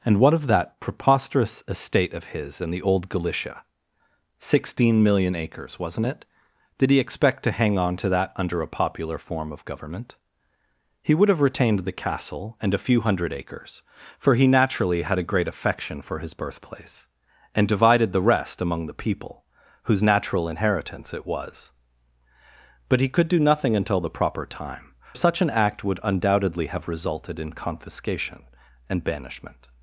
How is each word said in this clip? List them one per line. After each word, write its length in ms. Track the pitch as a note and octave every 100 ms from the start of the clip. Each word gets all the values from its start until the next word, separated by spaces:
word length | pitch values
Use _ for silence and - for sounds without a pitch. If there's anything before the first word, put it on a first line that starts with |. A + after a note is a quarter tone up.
"And 160 | - G#2
what 140 | C3+
of 140 | D#3+ C#3+
that 320 | G2 - _
preposterous 840 | - - - C3+ - C#3 A2+ - -
estate 460 | - - G#2 F2+
of 140 | E2+ -
his 320 | D#2+ C#2+ -
in 100 | D#2+
the 100 | F2+
old 260 | G2 F#2+ -
Galicia 560 | F#2 E2+ - - - _ _ _ _ _ _ _ _
sixteen 640 | - C#3+ - - A#2 A2
million 320 | G#2+ G2+ F#2
acres, 420 | F2 D#2+ - C#2 -
wasn't 300 | E2+ A2+ A#2
it? 180 | - - _ _ _ _ _
Did 100 | C3
he 100 | C3+
expect 440 | B2+ - C#3+ -
to 80 | A#2+
hang 260 | G#2 A2 G2
on 200 | F2+ F2+
to 120 | G2+
that 240 | F#2 F#2+
under 260 | - F2+ F2
a 60 | D#2
popular 520 | - E2 - D#2+ D#2+
form 320 | - E2 D#2
of 140 | D2
government?" 520 | - C#2+ D2 F2+ A#2+ - _ _ _ _ _ _ _ _
"He 100 | -
would 160 | D#3 G3+
have 120 | E3+
retained 400 | C#3 - A#2+ G#2
the 100 | F2+
castle 680 | - G2 D2+ - D2+ G#2 -
and 140 | G#2
a 100 | F#2+
few 180 | - B2
hundred 300 | A2 F#2+ E2+
acres, 520 | C#2+ - - - - _ _ - -
for 160 | -
he 140 | A#2+ C3
naturally 560 | C3 C3 - F#2 F2
had 160 | E2+ F#2
a 100 | E2+
great 180 | F#2+ E2
affection 540 | - A2 - - D2
for 160 | - D#2
his 160 | D#2+
birthplace; 720 | - D2 - - - - - - _ _ _ _
and 140 | - G#2
divided 440 | G2+ A2+ A#2+ A2
the 120 | F#2
rest 360 | G2+ F#2+ C#2 -
among 280 | F2 E2 D#2+
the 80 |
people, 500 | - A2 G2+ - - _ _ _ _
whose 180 | - G2+
natural 480 | G#2+ G2+ - F#2+ E2
inheritance 640 | D#2+ G#2+ F#2 - - -
it 140 | E2 F2
was. 460 | D#2 C#2+ - - _ _ _ _ _ _ _ _ - _ _ _
But 120 | B2
he 80 | C3
could 180 | - E3
do 120 | F3
nothing 360 | D3 D3+ B2+
until 260 | G#2+ F#2+ F#2+
the 80 | E2+
proper 380 | - D#2+ D#2 D2
time, 480 | - D2+ C2+ - _ -
such 280 | - E3+ E3+
an 80 | E3+
act 340 | A2+ G#2 -
would 160 | G2+ F#2
undoubtedly 640 | G#2+ G2 G2 G2+ F#2+ D#2+ D#2+
have 200 | F2 E2
resulted 500 | E2 F2 D#2 - D#2+
in 140 | D#2
confiscation 920 | - - D#2 - - - E2 - - - _ _ _ _
and 160 | F#2
banishment. 640 | E2 D2+ C2 - - - _ _